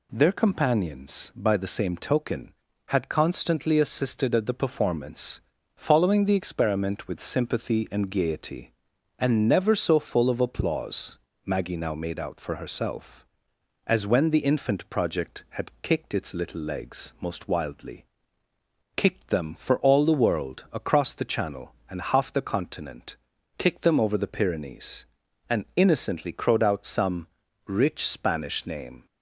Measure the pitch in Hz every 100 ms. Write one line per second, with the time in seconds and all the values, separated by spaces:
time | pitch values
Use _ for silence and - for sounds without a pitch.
0 | _ 113 156 - 214 - 135 113 85 69
1 | 67 - - - 107 104 92 - 98 87
2 | - 151 - 73 57 _ _ _ - 135
3 | - - 160 180 - 160 156 151 147 -
4 | 131 - 127 117 110 - 131 - 101 82
5 | 71 - - - _ _ _ _ - 156
6 | 180 208 202 202 - - 110 98 98 101
7 | - 85 - 131 120 117 - 113 110 101
8 | 101 98 85 78 - 65 - _ _ _
9 | _ _ 123 110 107 160 190 214 - 156
10 | - 120 123 120 123 - 95 73 55 -
11 | - - _ _ - 95 90 85 82 78
12 | 82 80 76 - - 80 82 - 113 58
13 | - - _ _ _ _ _ _ - 113
14 | 101 120 160 151 139 147 - 98 - -
15 | 87 90 82 - - - - _ - 160
16 | _ 101 - 85 85 85 78 69 60 -
17 | - _ 87 - - 87 76 71 64 60
18 | _ _ _ _ _ _ _ _ _ -
19 | 196 - _ 98 80 78 - - 135 139
20 | 151 151 110 82 69 67 - 113 - 147
21 | 139 - - - 82 67 64 _ _ 90
22 | - 131 135 139 - 104 87 - 71 60
23 | - - _ _ _ - 180 - 170 151
24 | 107 101 95 - 98 80 71 55 - -
25 | - _ _ _ _ 117 - - 190 151
26 | - 85 87 - - 113 110 101 - -
27 | 95 90 82 _ _ _ - 98 147 -
28 | - - 104 82 73 - - 78 62 62
29 | _ _